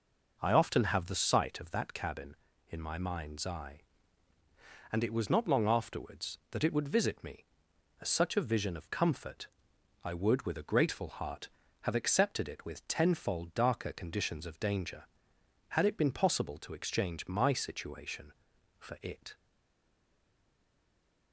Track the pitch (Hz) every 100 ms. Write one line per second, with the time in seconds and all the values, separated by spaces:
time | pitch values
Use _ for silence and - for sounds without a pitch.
0 | _ _ _ _ 87 120 170 139 104 98
1 | 87 92 - 120 71 - 85 104 - -
2 | 87 76 69 - _ _ _ 82 78 80
3 | 90 87 76 76 95 85 71 71 _ _
4 | _ _ _ _ _ _ - - - 110
5 | 107 113 104 202 226 131 104 117 - -
6 | 67 - - - _ 117 160 151 143 214
7 | 135 - 76 67 _ _ _ _ _ _
8 | - - 180 - 123 113 98 82 - -
9 | 175 - - - - _ _ _ _ _
10 | 90 87 101 131 - 78 76 113 165 -
11 | 82 - 78 73 - _ _ _ - 113
12 | - - 202 - 82 73 82 80 - -
13 | 170 170 - 87 82 - 123 120 85 -
14 | 82 104 - 80 82 - 104 101 87 -
15 | - _ _ _ _ _ _ - 202 214
16 | 147 139 185 - - 73 - 78 - -
17 | 95 82 - 92 131 123 - - 73 73
18 | 73 - 73 - _ _ _ _ - -
19 | - - - - _ _ _ _ _ _
20 | _ _ _ _ _ _ _ _ _ _
21 | _ _ _